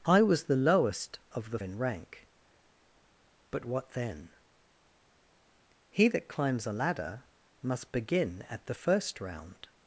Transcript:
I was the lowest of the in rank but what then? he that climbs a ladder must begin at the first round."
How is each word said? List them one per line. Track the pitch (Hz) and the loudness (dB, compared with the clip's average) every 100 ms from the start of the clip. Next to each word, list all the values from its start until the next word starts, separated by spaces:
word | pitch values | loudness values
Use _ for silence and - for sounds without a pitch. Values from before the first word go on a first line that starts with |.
I | - 190 | 6 6
was | 220 165 | 6 4
the | - | 2
lowest | 135 139 185 120 95 - - _ | 4 6 6 2 -2 -10 -14 _
of | 123 110 | -10 -6
the | 113 | -6
in | 95 101 | -6 -4
rank | 127 92 - - _ _ _ _ _ _ _ _ _ _ _ _ _ | -4 -4 -12 -20 _ _ _ _ _ _ _ _ _ _ _ _ _
but | - | -8
what | 120 127 - | -4 -6 -6
then? | 127 120 76 82 _ _ _ _ _ _ _ _ _ _ _ _ _ _ _ _ | -6 -6 -6 -14 _ _ _ _ _ _ _ _ _ _ _ _ _ _ _ _
he | - 226 | 4 4
that | - - | 4 -4
climbs | - 139 123 110 | -2 0 0 -2
a | |
ladder | 104 147 156 78 110 - _ _ _ | -2 -2 -2 -6 -10 -16 _ _ _
must | 127 127 - | -6 -6 -4
begin | 123 113 180 123 87 - | -6 -2 0 0 -6 -12
at | 110 - | -12 -8
the | |
first | 123 - 196 - - | -4 0 0 0 -8
round." | 95 80 82 98 - _ | -10 -10 -14 -18 -20 _